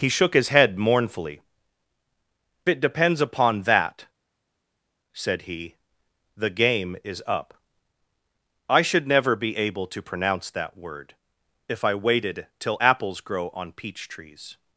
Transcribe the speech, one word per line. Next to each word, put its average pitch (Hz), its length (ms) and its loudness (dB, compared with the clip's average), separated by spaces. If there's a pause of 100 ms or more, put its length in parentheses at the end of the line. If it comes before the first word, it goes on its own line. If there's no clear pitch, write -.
He 135 80 0
shook 175 240 2
his 131 160 4
head 107 300 4
mournfully 107 600 0 (1300)
"It 156 100 0
depends 156 400 2
upon 117 440 2
that," 101 420 2 (1080)
said 90 380 -4
he, 82 240 -12 (640)
"the 104 140 -2
game 98 520 0
is 98 240 -12
up 95 280 -4 (1120)
I 143 140 4
should 165 260 0
never 135 260 2
be 110 220 -4
able 101 320 -4
to - 120 -10
pronounce 92 500 -4
that 85 280 -10
word, 76 380 -16 (520)
if 117 140 -6
I 104 140 0
waited 101 500 -2 (140)
till 110 200 -4
apples 117 420 2
grow 90 320 -6
on 87 180 -10
peach - 380 -14
trees." - 480 -18 (200)